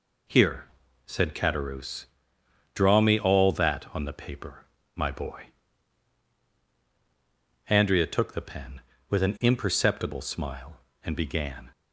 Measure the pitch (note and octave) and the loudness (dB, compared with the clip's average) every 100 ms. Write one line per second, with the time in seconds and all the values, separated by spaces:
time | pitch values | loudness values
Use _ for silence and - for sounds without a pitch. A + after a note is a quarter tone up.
0 | _ _ _ C3+ F#2 - - _ _ _ | _ _ _ 4 4 2 -16 _ _ _
1 | - - E2 - E2 D2+ C#2 C2+ C2 - | -14 -2 -2 0 -2 -2 -6 -10 -12 -14
2 | - _ _ _ _ _ _ - G2 G#2 | -16 _ _ _ _ _ _ 2 4 6
3 | A2 G#2+ F#2+ F#2+ F#2+ E2+ E2 C#2+ - D#2+ | 6 4 4 4 4 4 0 -2 -8 -6
4 | D2 - - C#2+ C#2+ - _ _ _ - | -6 -8 -12 -12 -12 -16 _ _ _ -6
5 | D2 C#2 - - - _ _ _ _ _ | -4 -4 -10 -10 -20 _ _ _ _ _
6 | _ _ _ _ _ _ _ _ _ _ | _ _ _ _ _ _ _ _ _ _
7 | _ _ _ _ _ _ - G#2 G2+ F#2 | _ _ _ _ _ _ 2 2 4 2
8 | D#2 - A2+ - - D2 C2+ C#2 _ _ | 2 -2 -4 -6 -10 -12 -12 -14 _ _
9 | _ G2 F#2+ G#2 A#2+ B2 G2+ - G#2+ - | _ 0 0 2 0 2 -2 0 0 0
10 | D#2+ C#2+ - - C#2+ C2+ C2+ - _ _ | -6 -6 -8 -6 -6 -8 -14 -18 _ _
11 | - D#2 D2+ D#2+ D2 C2+ B1 _ _ | -6 -4 -4 -4 -6 -10 -18 _ _